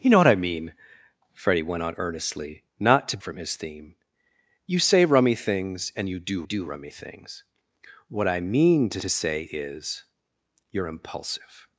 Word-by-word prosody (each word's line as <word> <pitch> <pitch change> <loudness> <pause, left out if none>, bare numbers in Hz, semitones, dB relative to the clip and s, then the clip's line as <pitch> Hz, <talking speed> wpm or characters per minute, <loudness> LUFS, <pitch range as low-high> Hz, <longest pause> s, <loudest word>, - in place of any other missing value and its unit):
"You 260 - +4
know 220 - +10
what 180 - +8
I - - +9
mean," 85 -3 -4 0.6
Freddie 85 - +1
went 85 +1 -5
on 85 0 -4
earnestly, 80 -3 -6 0.2
not - - +5
to - - -2
from - - -11
his - - -5
theme. 75 +1 -13 0.7
"You 180 -1 0
say 180 0 +7
rummy 130 -5 +6
things 95 -4 -4
and 100 -3 -3
you 90 0 -6
do 90 0 -5
do 95 +3 -5
rummy 75 -2 -11
things. - - -15 0.6
What 105 -2 -2
I 90 -1 0
mean 135 - +4
to - - -5
to - - -6
say 75 0 0
is, 70 -3 -7 0.7
you're 95 -4 -3
impulsive." 80 0 -9
90 Hz, 170 wpm, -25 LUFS, 80-110 Hz, 0.7 s, know